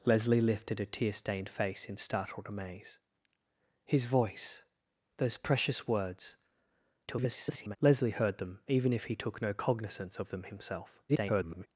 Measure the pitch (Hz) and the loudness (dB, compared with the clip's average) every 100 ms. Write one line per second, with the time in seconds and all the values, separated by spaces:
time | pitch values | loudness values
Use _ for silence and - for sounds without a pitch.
0 | 123 113 117 117 113 104 - 107 101 - | 6 4 6 6 6 2 -2 -4 -4 -2
1 | 110 98 - 98 101 - 101 95 - 98 | -2 -2 -4 -4 -6 -4 -4 -4 -10 -8
2 | - 104 95 - 107 101 95 90 - - | -4 -2 -4 -8 -8 -8 -8 -10 -16 -20
3 | _ _ _ _ _ _ _ _ - 143 | _ _ _ _ _ _ _ _ 0 2
4 | 120 131 107 - - - _ _ _ _ | 4 4 4 -2 -12 -14 _ _ _ _
5 | _ - 127 - - 135 - 123 - 110 | _ -4 -2 -2 2 2 2 -2 0 0
6 | 95 92 - - _ _ _ _ _ _ | 0 -6 -12 -14 _ _ _ _ _ _
7 | - 120 127 - - - 107 101 147 135 | -8 -2 -2 -2 -6 -6 -8 4 6 6
8 | 120 - 107 95 92 95 - 131 127 117 | 4 2 0 0 -8 -8 0 2 4 0
9 | - 113 113 - 107 101 - 113 101 - | -2 -4 -4 -2 -4 0 0 0 -2 -6
10 | 92 - 98 95 92 101 - 90 - - | -8 -6 -6 -8 -10 -10 -8 -8 -8 -20
11 | - 143 101 104 85 85 - | -2 0 2 0 0 -8 -14